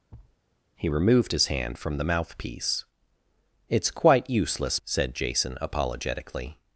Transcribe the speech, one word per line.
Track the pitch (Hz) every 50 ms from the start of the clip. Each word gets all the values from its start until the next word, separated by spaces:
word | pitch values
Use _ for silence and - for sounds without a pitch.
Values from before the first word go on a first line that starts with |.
| _ _ - - - _ _ _ _ _ _ _ _ _ _
He | _ - 82
removed | 73 76 87 104 123 123 113 -
his | 87 76 -
hand | - 73 67 60 58 62 -
from | - 80 73
the | 69 73
mouthpiece. | 82 85 85 85 - - - - - - - - - - - - _ _ _ _ _ _ _ _ _ _ _ _ _ _ _ _ _
"It's | 117 107 - -
quite | - - - 165 139 127 - -
useless," | 127 110 82 - - - 71 65 - - _
said | - - - 69 64 64
Jason | - 69 62 62 - - 64 64 65
apologetically. | 73 - - 73 69 62 60 - - 65 62 - - - - 67 64 65 78 _ _ _ _